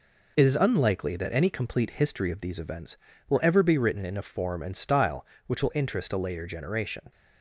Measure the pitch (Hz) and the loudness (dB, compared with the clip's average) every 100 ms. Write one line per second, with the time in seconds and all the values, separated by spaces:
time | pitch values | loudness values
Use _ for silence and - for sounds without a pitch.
0 | _ _ _ - 135 135 202 220 117 92 | _ _ _ 4 4 6 2 4 4 2
1 | 73 90 98 131 185 - 120 127 113 - | -2 -4 -2 2 2 0 -2 0 0 0
2 | 147 - 90 90 90 87 78 82 76 - | -2 0 -4 -2 -6 -6 -8 -10 -10 -16
3 | _ _ _ 135 170 190 170 156 117 101 | _ _ _ 2 4 4 4 4 2 0
4 | 95 98 - - 90 87 82 95 - 143 | -6 -6 -6 -4 -4 -4 -6 -8 0 2
5 | 98 65 - _ - 123 127 147 135 95 | 2 0 -12 _ -6 -2 0 0 -2 -4
6 | - 98 92 85 85 82 76 110 104 - | -4 -4 -2 -6 -8 -8 -6 -4 -4 -8
7 | - _ _ _ | -14 _ _ _